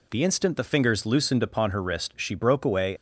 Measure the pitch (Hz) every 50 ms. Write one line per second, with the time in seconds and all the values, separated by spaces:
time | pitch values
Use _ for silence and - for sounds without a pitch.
0 | _ _ - 113 156 190 185 - - 185 147 - 120 - - 147 127 120 110 101
1 | - 110 120 151 143 - 135 120 113 - - 113 110 104 92 104 92 90 85 82
2 | - - _ - - - 107 80 113 120 139 143 - 135 98 95 95 95 95 -